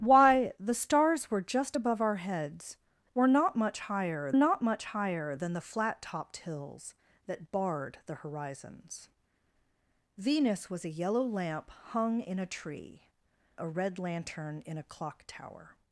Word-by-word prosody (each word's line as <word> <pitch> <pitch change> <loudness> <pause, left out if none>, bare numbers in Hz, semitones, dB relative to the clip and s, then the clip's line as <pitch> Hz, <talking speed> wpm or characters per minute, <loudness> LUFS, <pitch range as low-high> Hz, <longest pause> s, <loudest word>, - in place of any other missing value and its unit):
Why, 265 +1 +9
the 205 +5 0
stars 300 +5 +4
were 210 -4 0
just 270 - -1
above 235 -4 +1
our 215 -1 +3
heads, 175 -4 -6 0.4
were 250 +1 +6
not 290 +4 +6
much 215 -2 0
higher 180 -8 -3
not 300 +4 +6
much 225 -2 0
higher 180 -9 -3
than 175 +5 -4
the 175 - -3
flat 220 +5 -2
topped 160 -4 -9
hills 150 -5 -10 0.3
that 160 -1 -9
barred 180 -8 -3
the 155 - -8
horizons. 145 -3 -11 1.1
Venus 250 -4 +1
was 180 -1 -7
a - - -4
yellow 190 +10 0
lamp 180 -10 -4
hung 230 0 -1
in 185 -4 -6
a 190 - -3
tree; 160 -4 -11 0.5
A 165 - -6
red 185 +3 -3
lantern 165 -4 -6
in 160 -1 -9
a 155 - -9
clock - - -11
tower. - - -16
195 Hz, 150 wpm, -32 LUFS, 165-235 Hz, 1.1 s, Why